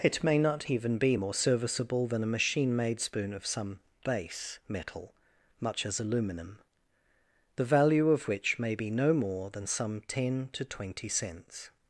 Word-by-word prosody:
It - - +3
may 155 -2 +5
not 150 -1 +1
even 115 -2 0
be 130 +1 +4
more 100 -3 -1
serviceable 125 0 +1
than 115 -2 -1
a - - -2
machine 120 +4 +2
made 115 -1 -1
spoon 100 -1 -2
of 100 - -10
some 100 -3 -4 0.2
"base" - - -4
metal, - - -9 0.5
much - - -2
as 100 0 -1
aluminum, 105 -4 -3 1.0
the 130 - +1
value 150 +4 +6
of 155 - +3
which 100 0 +1
may 115 -2 -1
be 110 -1 -5
no 135 +8 +4
more 95 -9 -2
than 100 0 -9
some 105 0 -2
ten 130 +3 -2
to 135 - -5
twenty 95 -7 -9
cents. - - -4
115 Hz, 165 wpm, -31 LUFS, 105-130 Hz, 1.0 s, value